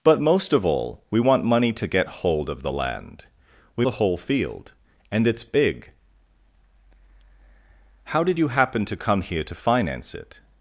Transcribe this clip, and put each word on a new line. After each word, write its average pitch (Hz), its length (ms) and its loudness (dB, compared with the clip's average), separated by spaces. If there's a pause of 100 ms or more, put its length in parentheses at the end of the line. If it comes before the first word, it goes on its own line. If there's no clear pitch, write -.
But 156 160 6
most 160 340 2
of 113 120 2
all 64 360 -2 (100)
we 110 80 2
want 127 240 4
money 120 300 2
to 107 140 -6
get 90 200 0
hold 76 420 -2
of 65 140 -8
the 69 80 -4
land; 57 540 -8 (500)
we 120 100 2
the 123 100 2
whole 92 260 0
field, 82 560 -4 (380)
and 113 160 2
it's 117 160 0
big!" 98 480 -2 (2250)
"How 160 180 0
did 170 160 0
you 160 120 2
happen 123 360 2
to 104 100 -6
come 98 260 0
here 82 220 -4
to 85 120 -8
finance 98 600 -2
it?" - 260 -16 (200)